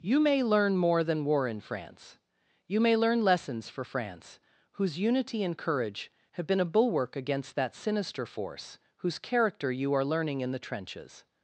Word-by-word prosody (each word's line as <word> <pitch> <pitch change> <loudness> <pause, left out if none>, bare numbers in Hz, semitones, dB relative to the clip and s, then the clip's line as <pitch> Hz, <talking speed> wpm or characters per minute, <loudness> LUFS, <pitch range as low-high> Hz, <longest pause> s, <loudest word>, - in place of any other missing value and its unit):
You 245 - +3
may 290 -3 +5
learn 210 -5 +4
more 170 -2 +4
than 155 -2 -1
war 145 -3 +2
in 110 -3 -5
France. - - -11 0.5
You 205 +4 0
may 230 0 +6
learn 230 0 +3
lessons 150 - +1
for 130 - -7
France, 110 -9 -8 0.3
whose 190 -5 -2
unity 235 +1 +1
and 170 -3 -3
courage 120 -10 -3 0.2
have 175 -3 -6
been 190 +2 +2
a 180 - +3
bulwark 195 - +2
against 135 0 -4
that 130 -4 -1
sinister 205 - -3
force 120 - -8 0.2
whose 175 -3 -3
character 220 - +1
you 135 +2 -1
are 135 -1 +3
learning 150 -1 -1
in 125 0 -2
the 130 - -3
trenches. 120 -7 -10
165 Hz, 180 wpm, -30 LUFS, 135-210 Hz, 0.5 s, may